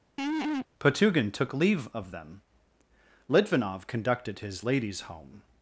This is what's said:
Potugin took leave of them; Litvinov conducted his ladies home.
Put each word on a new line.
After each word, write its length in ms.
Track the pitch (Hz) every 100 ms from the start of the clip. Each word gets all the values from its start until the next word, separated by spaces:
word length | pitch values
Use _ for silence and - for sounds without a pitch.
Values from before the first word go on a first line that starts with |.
| _ - 277 311 302 285 - _
Potugin 520 | 143 - 214 160 104
took 200 | - 131
leave 360 | 135 185 190 117
of 180 | 113 92
them; 300 | 87 78 98 _ _ _ _ _ _ _ _ -
Litvinov 580 | 151 214 156 104 95 -
conducted 520 | 117 110 120 - 98
his 260 | 104 95
ladies 380 | 113 135 110 92
home. 420 | - 82 71 101 _ _